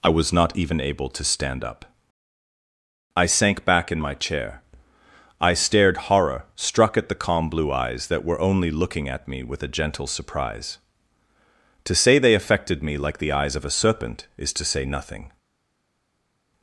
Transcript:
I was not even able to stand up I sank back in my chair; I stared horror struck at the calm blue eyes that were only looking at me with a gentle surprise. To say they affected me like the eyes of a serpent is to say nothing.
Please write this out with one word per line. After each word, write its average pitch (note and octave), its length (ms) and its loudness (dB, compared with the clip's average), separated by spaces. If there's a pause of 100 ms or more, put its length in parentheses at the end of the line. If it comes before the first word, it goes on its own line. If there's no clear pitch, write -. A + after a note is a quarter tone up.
I F2+ 60 4
was D#2+ 240 2
not F2 240 2
even D#2+ 240 -2
able C2+ 300 -4
to - 140 -10
stand C2 400 -4
up A#1 200 -12 (1300)
I F2 100 4
sank G2+ 400 0
back F2 260 2
in E2 80 -2
my C#2+ 140 -6
chair; C2+ 480 -6 (800)
I F2 100 4
stared F#2+ 560 2
horror D#2+ 380 2 (100)
struck - 400 2
at - 140 -2
the G2 120 -6
calm E2 280 0
blue D#2+ 200 0
eyes B1 380 -4
that E2 160 -2
were E2 160 -2
only F#2 320 2
looking D#2 380 -2
at C2 180 -8
me C2 160 -8
with B1+ 180 -8
a C2+ 140 -8
gentle D2 320 -4
surprise. A#1 720 -8 (1040)
To F#2+ 100 -2
say B2+ 240 6
they B2 160 6
affected F#2 480 0
me D2 140 -4
like D2 220 -4
the D2+ 160 -2
eyes C#2+ 220 -2
of C#2+ 100 -6
a C#2 100 -4
serpent A#1+ 520 -2 (100)
is - 160 -6
to - 100 -6
say C2+ 220 -2
nothing. C2+ 460 -8 (1300)